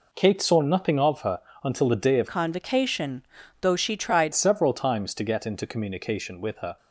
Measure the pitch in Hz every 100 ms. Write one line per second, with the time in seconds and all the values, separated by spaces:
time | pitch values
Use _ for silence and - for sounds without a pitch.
0 | _ - 185 196 - 170 143 185 - 143
1 | 147 143 104 90 _ - 135 123 135 110
2 | 131 131 110 185 165 170 - 262 254 -
3 | 143 127 _ - - _ 185 180 - 214
4 | - 175 156 - 190 208 151 120 135 113
5 | 92 - 107 110 113 101 107 113 104 95
6 | - 101 - 90 107 - 87 - _